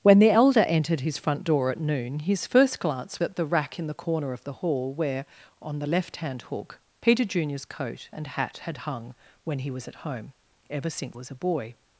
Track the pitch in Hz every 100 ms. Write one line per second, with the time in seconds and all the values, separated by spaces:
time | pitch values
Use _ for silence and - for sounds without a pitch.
0 | 202 202 220 214 269 247 - 160 151 160
1 | 143 - - 143 - 147 127 127 151 143
2 | 120 147 156 196 - 247 269 - 170 131
3 | 127 - 175 185 151 160 143 - 156 151
4 | - 160 139 123 - 135 175 135 131 143
5 | 151 135 139 - - _ - 147 147 170
6 | 175 - 156 127 - 110 - - _ _
7 | - 240 220 180 151 139 - - 131 120
8 | - - 143 - 131 - - 143 - 127
9 | 117 - _ _ - 139 135 127 131 -
10 | 160 123 120 _ _ _ _ 147 131 -
11 | 123 120 - 131 180 160 113 - _